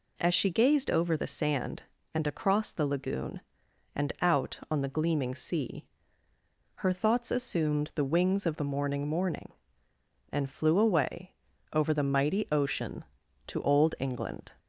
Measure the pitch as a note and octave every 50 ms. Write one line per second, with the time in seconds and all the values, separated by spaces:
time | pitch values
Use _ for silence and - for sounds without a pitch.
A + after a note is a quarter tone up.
0 | _ _ _ _ - F3 F3 - - F#3+ F3 - A#3 C#4 D4+ C#4+ - - - D#3+
1 | E3+ F3 E3 D3 - - - - D3+ D3+ D3 C3+ - - D3 - - _ _ _
2 | _ _ _ D#3+ D3 D3 - - - G3 G3 G#3+ G#3+ - - - D3+ C#3 C#3 C3+
3 | - C3 C3 C3 C#3 - - F3+ _ _ _ _ _ _ _ _ _ _ _ -
4 | C#3+ C#3 - - F3 F3+ D#3+ C#3 C3+ - - - - _ D#3 D3 C3+ C3+ - D#3
5 | D#3 E3+ E3 D3+ C3+ B2 B2 - - - F3 D#3+ C3+ - - D3+ - _ _ _
6 | _ _ _ _ _ _ _ _ _ _ _ _ _ _ _ - - F#3 F#3 -
7 | - G#3+ A#3 A#3+ - - - - - - - E3+ D#3 D3+ D3 D3 D3+ - _ -
8 | C#3+ C3+ D3+ F3 F3+ F#3 F#3+ G3 - E3+ D3+ - D3 C#3+ C#3 C#3 C#3+ C#3 C#3+ C#3+
9 | C#3+ D3 D3+ E3+ F#3+ F#3 D3 - - - - _ _ _ _ _ _ _ _ _
10 | _ _ _ _ _ _ - C#3+ C#3 C3+ - - D#3 D#3 D#3+ G3 A3 A3+ F#3+ D3+
11 | C3 - - - - - _ _ _ _ _ _ _ _ - D#3 D3 D3 D#3 D3+
12 | C#3 C#3 C#3 C#3 C#3 D3+ F#3 G3+ - - D#3 D3 C#3+ C#3 - - A#2+ - - -
13 | - - _ _ _ _ _ _ _ - - - - C#3 C#3+ C#3+ D3+ D#3+ - -
14 | - C3 B2+ B2 A2+ - - - - - - _ _